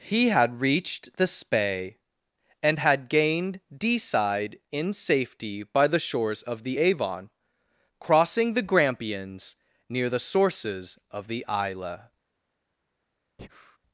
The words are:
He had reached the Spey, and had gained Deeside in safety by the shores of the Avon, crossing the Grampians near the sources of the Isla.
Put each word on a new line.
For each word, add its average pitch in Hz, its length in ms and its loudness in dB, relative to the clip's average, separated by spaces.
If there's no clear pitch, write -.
He 233 260 2
had 120 320 2
reached 139 560 -2
the 185 100 4
Spey, 101 680 0
and 151 160 2
had 143 280 2
gained 160 540 0
Deeside 107 880 -2
in 160 220 -4
safety 117 680 -2
by 143 260 2
the 156 120 2
shores 110 420 -2
of 117 220 -8
the 127 160 -4
Avon, 113 520 0
crossing 190 540 2
the 240 80 0
Grampians 110 960 -2
near 123 180 -2
the 123 140 0
sources 107 800 -2
of 104 220 -10
the 117 200 -6
Isla. 95 640 -6